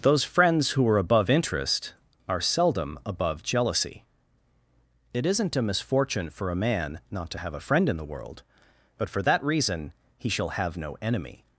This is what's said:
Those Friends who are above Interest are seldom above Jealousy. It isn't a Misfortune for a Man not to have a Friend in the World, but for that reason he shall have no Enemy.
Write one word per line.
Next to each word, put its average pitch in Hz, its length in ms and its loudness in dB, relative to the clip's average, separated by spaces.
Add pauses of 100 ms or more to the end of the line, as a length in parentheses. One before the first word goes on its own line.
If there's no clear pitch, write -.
Those 147 220 4
Friends 165 480 4
who 131 160 2
are 107 100 6
above 98 320 4
Interest 120 640 0 (340)
are 92 140 -2
seldom 98 640 0
above 85 380 -2
Jealousy. - 600 -2 (1080)
It 123 140 0
isn't 196 280 0
a 135 60 2
Misfortune 107 680 0
for 95 180 -4
a 87 60 -2
Man 90 460 -2 (100)
not 90 180 -6
to - 80 -10
have 82 180 -8
a 73 60 -8
Friend 160 300 2
in 85 80 -2
the 78 80 -6
World, 69 360 -10 (540)
but - 140 -2
for 98 120 -2
that 143 220 2
reason 107 480 -2 (260)
he 117 120 -4
shall 92 200 -2
have 87 280 -2
no 76 240 -6
Enemy. 101 420 -4 (140)